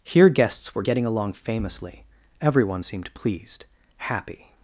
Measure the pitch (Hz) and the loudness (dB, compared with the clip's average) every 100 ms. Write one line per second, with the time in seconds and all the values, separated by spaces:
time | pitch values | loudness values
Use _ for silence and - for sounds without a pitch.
0 | - 170 185 135 113 - - 113 101 123 | 2 6 8 6 0 0 -8 -6 -2 -2
1 | 120 110 101 90 - 113 98 - 87 - | 0 -2 -4 -6 -6 -6 -6 -8 -12 -16
2 | - _ _ _ 151 135 101 92 - 98 | -20 _ _ _ 2 2 2 -2 -6 -8
3 | 87 - 120 90 - - - _ _ _ | -12 -4 -4 -4 -10 -16 -18 _ _ _
4 | - 110 - - _ _ | -8 -8 -8 -18 _ _